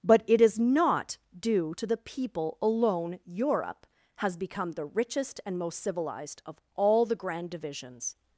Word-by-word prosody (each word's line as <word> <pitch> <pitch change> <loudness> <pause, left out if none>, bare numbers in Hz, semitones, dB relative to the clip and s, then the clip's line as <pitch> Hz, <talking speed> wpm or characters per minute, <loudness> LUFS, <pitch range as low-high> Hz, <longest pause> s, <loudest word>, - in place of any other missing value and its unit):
But 225 -1 +8
it 230 +1 +6
is 225 -1 +7
not 270 +9 +3 0.2
due 185 -6 0
to 225 - -5
the 230 0 0
people 220 -9 -5
alone 210 -6 +1
Europe 235 +11 -2 0.3
has 195 -4 -2
become 185 -1 -5
the 150 - -6
richest 235 - -3
and 190 -3 -5
most 170 -1 -5
civilized 165 -6 -5
of 155 -1 -14 0.2
all 215 +4 +5
the 230 0 -1
grand 175 -3 -6
divisions. 140 -8 -8
195 Hz, 160 wpm, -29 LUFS, 170-230 Hz, 0.3 s, But